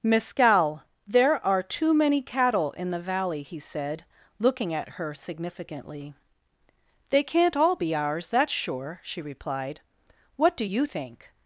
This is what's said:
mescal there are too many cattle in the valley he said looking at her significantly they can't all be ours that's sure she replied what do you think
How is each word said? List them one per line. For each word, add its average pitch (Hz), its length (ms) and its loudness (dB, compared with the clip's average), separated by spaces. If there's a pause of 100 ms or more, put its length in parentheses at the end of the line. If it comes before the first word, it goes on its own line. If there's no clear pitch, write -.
mescal 220 800 4 (220)
there 247 400 4
are 190 160 2
too 320 320 0
many 294 280 4
cattle 240 500 0
in 180 200 -6
the 175 80 -4
valley 180 440 -4
he 156 160 -12
said 147 440 -6 (360)
looking 226 340 0
at 156 160 -6
her 156 240 -8
significantly 151 1000 -12 (960)
they 277 120 4
can't 339 320 2
all 320 200 4
be 165 180 -2
ours 151 360 -2
that's 262 220 2
sure 139 520 -6
she - 180 -10
replied 139 600 -8 (560)
what 339 200 4
do 226 80 -2
you 208 220 0
think 135 480 -8 (160)